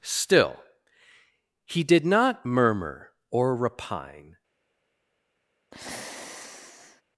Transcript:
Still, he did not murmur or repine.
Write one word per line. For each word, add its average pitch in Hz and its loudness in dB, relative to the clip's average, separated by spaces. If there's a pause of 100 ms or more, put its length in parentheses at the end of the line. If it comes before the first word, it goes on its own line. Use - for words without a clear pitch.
Still, - 0 (1000)
he 170 -2
did 156 4
not 226 2
murmur 107 0 (180)
or 127 0
repine. 78 -8 (2750)